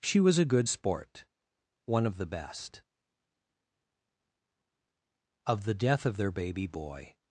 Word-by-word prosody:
She 205 - +4
was 185 -2 +7
a 175 - +6
good 125 -4 +3
sport - - -3 0.6
one 115 0 +2
of 105 -5 -2
the 95 -2 -5
best." - - -10 2.6
Of 110 -4 0
the 110 - 0
death 135 +7 +2
of 115 -6 -1
their 100 -2 -1
baby 90 +1 -4
boy. 75 -4 -12
110 Hz, 130 wpm, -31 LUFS, 95-125 Hz, 2.6 s, was